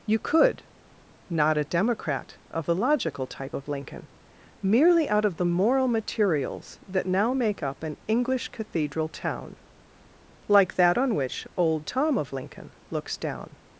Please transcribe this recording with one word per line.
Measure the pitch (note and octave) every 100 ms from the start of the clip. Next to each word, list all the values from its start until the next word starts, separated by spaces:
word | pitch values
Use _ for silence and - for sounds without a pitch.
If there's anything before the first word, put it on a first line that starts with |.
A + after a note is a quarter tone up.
You | - A3
could | - D#4+ F#3 - - - - - - - -
not | E3+ D#3 D3+
a | D3
democrat | E3+ A3 A3 - C3+ - - -
of | - D#3+
the |
logical | E3+ B3 D4 D#3+ - C3
type | - C3+
of | C#3 C3+
Lincoln | C#3+ C3+ C#3+ - - - - - -
merely | F#3+ A3+ E4 E4+ D4+
out | G#3+
of | G#3 E3+
the | F3
moral | F3 G#3 C4+ C4
materials | A3+ - - G#3 D3+ A#2 F#2+ - - -
that | F#3 F#3+
now | F#3 A3+
make | C4 A3+ G3+
up | C#3 C#3
an | D#3+ - -
English | A3+ B3 C4 -
cathedral | - G#3+ E3+ D3 D#3+ D#3
town, | - E3+ B2 B2+ - - - - - - - - - -
like | G3+ F#3 -
that | F3 G3
on | C4+ F3
which | C3 - - -
Old | E3 D#3 D3+
Tom | B3+ D#4 A#3
of | C#3
Lincoln | C3+ C3 - - - -
looks | D#3 - -
down. | D3+ C3 A#2+ - -